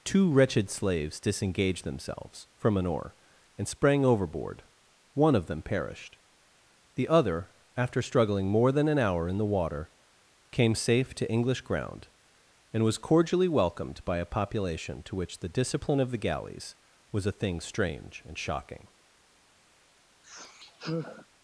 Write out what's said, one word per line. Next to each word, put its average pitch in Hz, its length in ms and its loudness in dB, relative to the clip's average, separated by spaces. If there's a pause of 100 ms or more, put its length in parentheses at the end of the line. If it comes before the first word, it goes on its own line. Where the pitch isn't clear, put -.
Two 196 280 4
wretched 131 380 4
slaves 82 500 -2
disengaged 95 640 0
themselves - 720 -10
from 110 200 2
an 92 120 2
oar, 76 280 -4 (440)
and 104 80 -4
sprang 143 380 4
overboard. 82 580 2 (500)
One 147 220 6
of 90 120 2
them 82 140 -4
perished. - 560 -6 (760)
The 131 140 -2
other, 98 420 2 (240)
after 123 260 -2
struggling 104 460 2
more 113 240 4
than 147 160 2
an 151 100 2
hour 92 300 2
in 95 120 -2
the 107 60 0
water, 82 460 -2 (600)
came 113 220 4
safe 123 400 0
to - 160 -4
English 120 320 0
ground, 55 440 -6 (680)
and 110 120 2
was 110 120 2
cordially 175 520 2
welcomed 85 560 -2
by 87 140 -2
a 87 60 -2
population 92 760 -4
to - 140 -8
which - 240 -6
the 92 80 -6
discipline 139 500 -2
of 127 120 0
the 120 60 -4
galleys 69 580 -6 (360)
was 101 160 -2
a 98 60 0
thing 90 260 -2
strange 73 680 -6
and - 140 -14
shocking. - 500 -8 (2500)